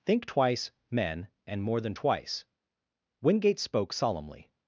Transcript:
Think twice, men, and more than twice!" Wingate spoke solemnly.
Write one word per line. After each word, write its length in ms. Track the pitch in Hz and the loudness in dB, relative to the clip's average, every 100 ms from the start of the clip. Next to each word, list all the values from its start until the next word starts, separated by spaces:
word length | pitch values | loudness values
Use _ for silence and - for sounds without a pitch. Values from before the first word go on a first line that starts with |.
Think 200 | - 233 | 2 0
twice, 480 | - - 127 120 - _ _ | 2 2 4 2 -4 _ _
men, 380 | 120 90 80 98 _ - | -2 0 -4 -10 _ -10
and 160 | 101 | -4
more 200 | 101 117 | -2 -2
than 120 | 110 | -2
twice!" 520 | 98 143 95 - - - _ _ _ _ _ _ _ | -2 0 0 -4 -12 -12 _ _ _ _ _ _ _
Wingate 380 | 135 214 208 185 | 2 4 2 2
spoke 340 | - 117 98 | -2 -2 -2
solemnly. 600 | - 120 85 76 65 - _ | -2 -2 -2 -8 -16 -20 _